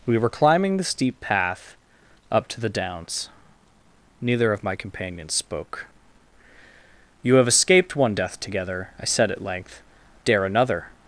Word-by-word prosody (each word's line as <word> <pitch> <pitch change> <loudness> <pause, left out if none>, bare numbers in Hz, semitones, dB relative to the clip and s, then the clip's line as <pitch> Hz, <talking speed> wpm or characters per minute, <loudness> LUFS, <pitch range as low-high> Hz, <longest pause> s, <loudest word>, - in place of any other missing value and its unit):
We 120 -2 +2
were 120 +1 +1
climbing 170 +9 +3
the 185 - -2
steep 130 -7 -2
path 90 +1 -2 0.6
up - - +1
to - - -9
the 110 - -2
downs. 90 -4 -6 0.9
Neither 120 -2 +1
of 105 - -5
my 95 -2 -3
companions 90 -5 -8
spoke. - - -5 1.3
"You 125 +2 +4
have 130 -2 +7
escaped 185 - +6
one 130 -7 +2
death 95 -1 -4
together," 95 -2 -6
I - - -11
said - - +3
at - - -7
length: 95 -1 -9 0.4
"dare 100 -2 +3
another." 95 - 0
105 Hz, 145 wpm, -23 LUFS, 95-125 Hz, 1.3 s, have